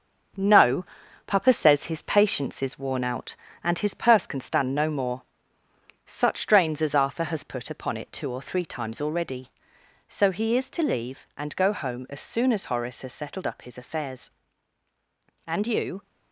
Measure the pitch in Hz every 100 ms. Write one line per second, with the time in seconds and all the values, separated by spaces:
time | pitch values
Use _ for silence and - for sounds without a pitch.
0 | _ _ _ - 196 208 123 139 - -
1 | - - - 196 - 240 156 147 - 160
2 | - 208 208 - - - 135 - 135 131
3 | 123 120 - - - - 170 175 202 -
4 | 240 220 - 135 - 151 131 139 156 147
5 | 127 127 _ _ _ _ _ _ - _
6 | - - 240 - - 208 160 151 156 143
7 | 139 - 165 165 - 123 - 107 143 110
8 | - - 139 123 - 180 170 - 110 110
9 | 147 165 170 127 131 _ _ _ _ _
10 | _ - 196 180 220 240 - - 302 127
11 | 120 131 - - 151 - 190 208 135 123
12 | 127 143 - 226 254 214 - 120 120 -
13 | 127 - 143 - 135 - 127 123 - 160
14 | 143 131 - _ _ _ _ _ _ _
15 | _ _ _ _ - 170 214 202 117 190
16 | _ _ _